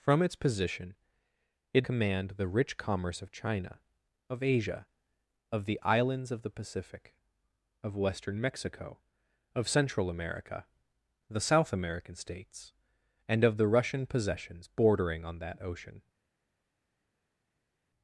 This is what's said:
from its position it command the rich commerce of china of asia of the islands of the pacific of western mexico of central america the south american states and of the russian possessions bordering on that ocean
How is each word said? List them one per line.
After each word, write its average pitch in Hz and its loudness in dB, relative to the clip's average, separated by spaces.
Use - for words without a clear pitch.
from 147 4
its 180 0
position 95 -2
it 127 6
command 98 0
the 98 -2
rich 113 0
commerce 90 -2
of 98 -14
china 101 -6
of 127 -6
asia 123 0
of 104 -2
the 107 0
islands 127 2
of 113 -6
the 107 -6
pacific - -10
of 104 -6
western 98 -2
mexico - -6
of 120 -2
central 127 2
america 85 -8
the 110 -4
south 160 4
american 87 -4
states - -14
and 110 4
of 110 4
the 107 4
russian 123 2
possessions 95 -4
bordering 92 4
on 85 -8
that 85 -10
ocean 98 -10